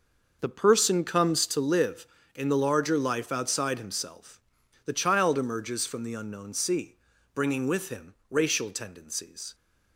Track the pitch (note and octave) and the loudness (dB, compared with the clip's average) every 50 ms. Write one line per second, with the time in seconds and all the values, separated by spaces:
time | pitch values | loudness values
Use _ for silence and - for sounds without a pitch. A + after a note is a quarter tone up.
0 | _ _ _ _ _ _ _ _ - D#3 - - - G3+ A3+ A3 - - F#3 F3 | _ _ _ _ _ _ _ _ -8 -8 -4 4 6 6 8 8 6 4 2 2
1 | E3+ - - F3 E3+ E3+ D#3+ D3+ - - - D3+ C3+ C#3 F3 F3 D3 G#2 F#2 - | 0 2 4 4 4 4 4 2 0 0 0 0 2 2 4 2 2 0 -2 -10
2 | - _ _ _ _ _ _ C3+ C#3 C#3+ C#3+ C#3 C3+ C#3 D3 D3+ D3 D3+ D#3+ D3 | -18 _ _ _ _ _ _ -4 0 2 2 2 2 4 2 2 2 2 0 0
3 | C3 B2+ A#2+ A#2 A2 - C#3 B2+ B2+ - - - C#3 C3+ C3 A#2 A2+ G2 - - | 2 0 -2 -2 -2 -4 -4 -4 -2 -2 -2 -2 -2 -2 -4 -6 -6 -8 -6 -6
4 | - E2+ D#2+ - - - - _ _ _ _ _ _ _ _ _ _ - C#3 - | -6 -8 -12 -20 -20 -20 -20 _ _ _ _ _ _ _ _ _ _ -6 -4 -2
5 | - F3+ F#3+ G3+ F#3+ E3+ C#3+ C#3 C3 A#2+ A#2 A2+ A2 A2+ B2 A#2 - - - A#2+ | 0 2 2 4 4 4 4 2 0 -2 -4 -4 -4 -6 -4 -4 -4 -4 -6 -8
6 | A#2 A#2 A#2 A2 G#2+ G#2+ G#2 G2+ G2+ G2+ G2 - - - F3+ E3 - - _ _ | -6 -6 -6 -6 -8 -8 -10 -10 -12 -8 -6 -4 -2 -2 -2 -2 -4 -8 _ _
7 | _ _ _ _ _ _ _ C#3 C#3 C#3 C#3 C3 C3 C3+ E3+ F#3+ F#3 - B2 F#2+ | _ _ _ _ _ _ _ -2 0 0 0 0 0 0 0 -2 -2 -8 -12 -12
8 | E2 F2 - _ _ _ C3 D3 D#3+ D3 - - B2 G#2 F#2+ - A#2 G2 F2+ F2 | -12 -18 -20 _ _ _ 2 2 2 2 2 -2 -2 -4 -8 -10 -10 -10 -14 -18
9 | D#2+ D#2 - - - - - - - - - _ _ _ _ _ _ _ _ | -14 -8 -8 -8 -8 -10 -14 -14 -14 -14 -14 _ _ _ _ _ _ _ _